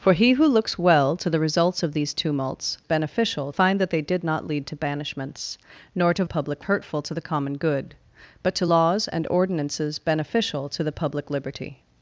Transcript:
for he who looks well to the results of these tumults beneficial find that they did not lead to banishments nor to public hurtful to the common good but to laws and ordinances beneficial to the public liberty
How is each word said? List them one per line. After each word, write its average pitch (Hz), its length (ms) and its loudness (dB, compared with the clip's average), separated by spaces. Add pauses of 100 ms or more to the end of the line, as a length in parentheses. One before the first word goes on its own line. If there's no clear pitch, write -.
for 190 120 6
he 220 180 6
who 277 160 4
looks 220 320 2
well 160 380 6
to - 120 -2
the 156 100 2
results 170 440 2
of 151 100 -2
these 147 220 -2
tumults 135 640 -4
beneficial 156 680 -2
find 190 280 2
that 190 120 0
they 160 100 0
did 170 240 -2
not 160 240 -2
lead 147 200 -2
to 151 80 -8
banishments 143 840 -6 (360)
nor 175 200 2
to 190 120 0
public 143 380 -4
hurtful 196 420 -2
to 151 120 -8
the 160 60 -4
common 143 360 -4
good 139 400 -2 (480)
but 151 100 0
to 185 120 -2
laws 170 440 2
and 160 220 -4
ordinances 156 680 -2
beneficial 156 720 -2
to - 160 -4
the 151 80 -2
public 147 380 -4
liberty 143 480 -6 (240)